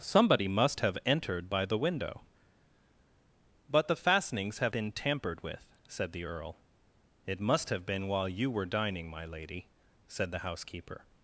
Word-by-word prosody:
Somebody 200 - +6
must 115 +9 +3
have - - +2
entered 95 - +1
by 95 -1 +2
the 110 +2 +1
window" 160 0 -2 1.4
"But 150 +2 +4
the 170 - +3
fastenings 155 - +2
have 120 -2 +1
been 105 -2 -3
tampered 130 - -2
with," - - -10 0.2
said - - -4
the 85 - -6
Earl. 85 -2 -9 0.6
"It 95 0 -4
must 130 +8 +2
have 95 -6 -2
been 95 0 -2
while 95 -1 0
you 120 +9 -1
were 100 -5 -2
dining, 95 -4 -1
my 80 +1 -9
Lady," 80 +3 -11 0.4
said 90 - -3
the 90 - -4
housekeeper. 85 -1 -9
100 Hz, 160 wpm, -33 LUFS, 90-130 Hz, 1.4 s, Somebody